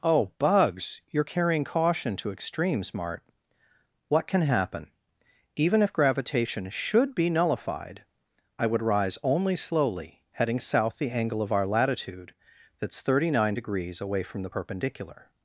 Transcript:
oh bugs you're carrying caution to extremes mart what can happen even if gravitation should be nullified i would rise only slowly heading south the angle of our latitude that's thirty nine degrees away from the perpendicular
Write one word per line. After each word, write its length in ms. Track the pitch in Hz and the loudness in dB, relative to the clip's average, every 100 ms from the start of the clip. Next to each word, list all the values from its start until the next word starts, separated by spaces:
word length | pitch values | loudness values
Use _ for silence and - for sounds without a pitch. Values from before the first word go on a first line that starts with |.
oh 280 | 160 156 98 _ | 4 2 2 _
bugs 600 | 151 202 135 90 - - _ | 4 4 4 0 -10 -12 _
you're 240 | 151 151 | -2 0
carrying 280 | 175 170 160 | 0 2 0
caution 520 | 139 165 165 165 127 98 | 0 2 2 0 -4 -4
to 140 | 104 | -6
extremes 600 | 98 - - 180 123 95 | -6 -8 -2 -2 -2 -4
mart 300 | 98 85 82 _ _ _ _ _ _ _ _ _ | -6 -6 -8 _ _ _ _ _ _ _ _ _
what 180 | 147 | 0
can 160 | - 190 | 2 0
happen 480 | 151 117 92 85 78 _ _ _ _ _ _ | 4 2 2 -6 -12 _ _ _ _ _ _
even 280 | - 160 214 | -2 2 4
if 100 | 208 | 2
gravitation 760 | - 143 127 120 127 117 - 95 | 4 4 2 0 0 0 -2 -6
should 440 | - - 220 277 | -6 2 2 2
be 160 | 254 170 | 0 0
nullified 720 | 160 170 - - 78 87 - _ _ _ _ _ - | 2 2 0 -2 -6 -8 -14 _ _ _ _ _ -2
i 80 | |
would 160 | 117 110 | 0 2
rise 360 | 113 104 95 - | 2 2 2 -2
only 340 | 135 151 190 | 0 0 0
slowly 680 | 180 - 165 135 90 85 _ _ | 0 0 2 0 -2 -10 _ _
heading 280 | - 117 120 | -2 -2 0
south 380 | - 127 110 - | 0 2 0 -2
the 120 | 131 | -4
angle 320 | 120 113 110 | -2 -2 -2
of 100 | 104 | 0
our 140 | 101 98 | 0 2
latitude 680 | 107 135 123 - 92 90 _ _ _ - _ | 2 0 -2 -8 -12 -16 _ _ _ -20 _
that's 240 | 104 - | -8 -4
thirty 280 | - 135 165 | 0 2 2
nine 240 | 135 107 | 2 2
degrees 480 | 104 117 98 87 87 | -2 -4 -4 -4 -6
away 220 | 98 98 | -4 -4
from 220 | 92 98 | -4 -6
the 60 | 92 | -6
perpendicular 800 | 98 90 92 131 - 98 - - _ | -6 -6 -4 -6 -6 -12 -14 -20 _